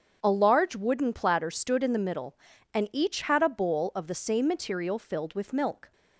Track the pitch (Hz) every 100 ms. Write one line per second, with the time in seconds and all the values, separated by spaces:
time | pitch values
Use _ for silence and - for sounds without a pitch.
0 | _ _ 208 196 202 262 359 202 214 262
1 | 262 - 190 170 160 - - 254 262 226
2 | 190 160 131 _ - - _ 214 208 269
3 | 349 - - 294 320 226 180 151 180 190
4 | 160 180 - 220 277 349 - 180 175 214
5 | - 175 160 196 202 262 254 - - _
6 | _